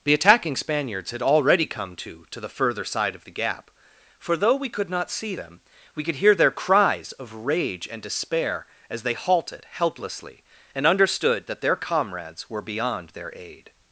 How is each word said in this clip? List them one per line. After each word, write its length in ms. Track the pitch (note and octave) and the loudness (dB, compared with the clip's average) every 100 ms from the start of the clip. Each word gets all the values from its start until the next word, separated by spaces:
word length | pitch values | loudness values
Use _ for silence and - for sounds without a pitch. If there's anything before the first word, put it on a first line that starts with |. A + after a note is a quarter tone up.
The 100 | - | 2
attacking 400 | D3 F#3+ A3+ E3 | 4 6 6 4
Spaniards 560 | C3 - D3+ C3+ G2 F#2 | -4 -2 -2 -2 -6 -6
had 100 | A#2 | -2
already 460 | B2+ D3+ C3+ F3 D#3 | 4 4 6 2 2
come 280 | - F#2+ F2 | -4 -8 -8
to 280 | A2 E2 - | -12 -14 -14
to 80 | A#2 | -10
the 100 | G#2 | -10
further 340 | - B2+ G#2+ | -2 -2 0
side 300 | F#2+ A#2 G#2 | -4 -2 -2
of 100 | F2+ | -4
the 80 | - | -14
gap, 380 | F2+ A2 - _ _ _ _ _ _ | -4 -4 -4 _ _ _ _ _ _
for 180 | - | -4
though 200 | E3 G#3+ | 2 2
we 140 | C4+ C4+ | 2 -2
could 200 | - E3+ | -4 -2
not 220 | F3+ F3 | -2 -4
see 240 | - A3 | -6 -6
them, 280 | D#3+ E2+ F2 _ _ - - | -8 -10 -16 _ _ -12 -6
we 80 | |
could 120 | D3+ C3+ | -4 2
hear 200 | G3+ F3+ | 4 6
their 160 | D3 | 4
cries 580 | - - G3 F3+ F2+ - | 4 4 6 6 2 -6
of 220 | - A#2+ | -12 -12
rage 540 | A2 A#2+ E3 C3+ F2+ - | -6 -2 0 0 -4 -8
and 100 | A2 | -10
despair 680 | G2+ - - E3 B2+ F2 - _ _ | -6 -6 -2 -2 0 -4 -8 _ _
as 140 | A#2 | -4
they 120 | A#2+ | -2
halted 520 | A#2+ - F3+ - D2 - | -2 2 2 0 -14 -14
helplessly 760 | - F3 - F#2+ - D2+ B1+ _ - _ | -2 -2 0 -10 -8 -14 -18 _ -20 _
and 120 | - D3 | 0 2
understood 600 | F#3+ F#3+ - D3 G#2+ F2+ | 4 2 2 2 2 -2
that 140 | G#2+ | -2
their 140 | C3+ F#3 | 0 0
comrades 720 | - E3 A2+ F2+ E2 D#2+ - | 0 0 0 -6 -10 -14 -8
were 140 | A2 | -6
beyond 480 | G2 G#2+ B2 G#2 E2+ | -4 -4 -2 -4 -8
their 220 | F2 E2+ F#2+ | -12 -12 -12
aid. 360 | F2+ D#2+ - _ _ | -14 -16 -20 _ _